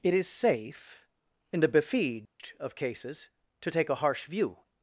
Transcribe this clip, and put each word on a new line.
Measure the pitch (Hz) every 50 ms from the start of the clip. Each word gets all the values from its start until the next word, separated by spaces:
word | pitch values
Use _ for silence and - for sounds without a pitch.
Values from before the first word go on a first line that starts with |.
| -
It | 180 175
is | 190 180
safe, | - - - 240 233 147 113 107 127 156 - - - - - _ _ _ _ _ _ _ _ _ _ -
in | 170
the | 160
befieged | - - 151 143 - - 254 185 131 117 110 107 _ _ - - - - _
of | 151 127 -
cases, | - 143 123 110 - - 123 151 - - - _ _ _ _ _ _
to | - 170
take | 156 165 156 -
a | 139
harsh | - 151 147 127 - -
view. | 143 165 214 196 107 87 - _ _ _ _